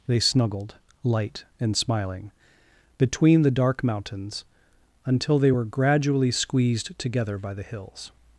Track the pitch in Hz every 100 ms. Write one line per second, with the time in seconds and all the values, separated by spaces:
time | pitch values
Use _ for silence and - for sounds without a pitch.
0 | - 120 - 131 117 98 104 - _ _
1 | 123 113 101 - - _ 117 101 - 110
2 | 95 92 98 _ _ _ _ _ _ -
3 | 131 - 160 165 143 127 131 131 127 104
4 | 98 98 98 - - _ _ _ _ _
5 | - 127 - 147 139 123 110 135 135 147
6 | 143 139 131 117 - 131 123 117 - 180
7 | 127 120 107 101 101 101 98 110 95 -
8 | - _ _